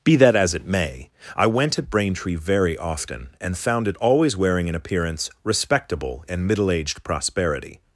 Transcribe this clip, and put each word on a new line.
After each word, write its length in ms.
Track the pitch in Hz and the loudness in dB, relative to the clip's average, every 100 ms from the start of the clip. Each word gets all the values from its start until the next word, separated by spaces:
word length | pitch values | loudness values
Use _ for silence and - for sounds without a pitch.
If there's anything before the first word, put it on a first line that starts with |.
Be 120 | - | 6
that 200 | 156 127 | 8 8
as 200 | 110 92 | 8 2
it 100 | 87 | 0
may, 460 | - 95 78 64 - _ - | -4 -2 -2 -6 -18 _ -12
I 100 | - | 0
went 320 | 107 117 151 160 | 2 2 0 -2
at 140 | 135 | -2
Braintree 440 | 107 101 90 92 | 0 0 -2 -4
very 400 | 85 80 98 90 | -6 -2 0 0
often, 540 | 80 85 78 - 60 65 _ | -2 -6 -6 -8 -12 -14 _
and 160 | 90 | -8
found 320 | 90 123 117 107 | -4 -2 -2 -2
it 80 | 92 | 0
always 380 | 113 139 156 | 2 4 2
wearing 320 | 98 95 90 85 | 2 0 2 -2
an 60 | |
appearance 560 | 80 - 92 82 78 - - | -6 -4 -2 -2 -6 -10 -8
respectable 840 | 107 107 - 139 - 90 65 62 - | -4 -4 0 -2 -2 -8 -6 -10 -8
and 200 | 90 92 | -4 0
middle 240 | 104 98 | 2 2
aged 320 | 87 76 - | 0 -4 -8
prosperity. 760 | - 78 - - 87 69 80 - _ | -6 -4 -4 -2 -2 -2 -8 -18 _